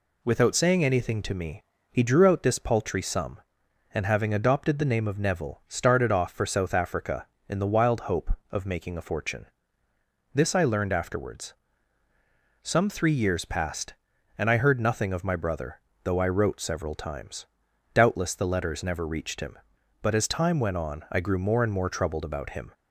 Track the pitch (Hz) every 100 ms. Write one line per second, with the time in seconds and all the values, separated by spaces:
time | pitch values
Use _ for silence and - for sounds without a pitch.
0 | _ _ 120 117 120 - 170 185 139 127
1 | - 110 - 95 80 73 _ _ _ -
2 | 120 139 190 170 127 - - 113 - 95
3 | - 95 65 - _ _ _ _ _ 110
4 | 98 107 107 104 120 139 - 147 147 113
5 | 107 101 101 87 71 - _ - 127 123
6 | 120 95 87 - 101 101 90 95 87 82
7 | - 64 - _ - 98 98 110 120 117
8 | - 87 - - _ 101 98 87 - 87
9 | - 80 - 58 - _ _ _ _ _
10 | _ _ _ 131 160 190 151 107 101 90
11 | - 85 62 64 - _ _ _ _ _
12 | _ _ _ _ _ _ - 165 202 -
13 | 160 147 101 85 - 90 78 - - -
14 | _ _ _ - 107 117 139 127 113 -
15 | 98 92 95 87 82 76 64 - _ _
16 | - 90 92 92 104 - - 78 76 76
17 | - 71 52 - - _ _ _ _ 117
18 | 117 - 87 - 92 92 87 76 92 85
19 | 80 78 - - 73 - _ _ _ _
20 | 107 110 - - 170 165 107 90 78 76
21 | - 95 92 92 98 117 117 98 92 -
22 | 87 80 80 73 - - 58 _ _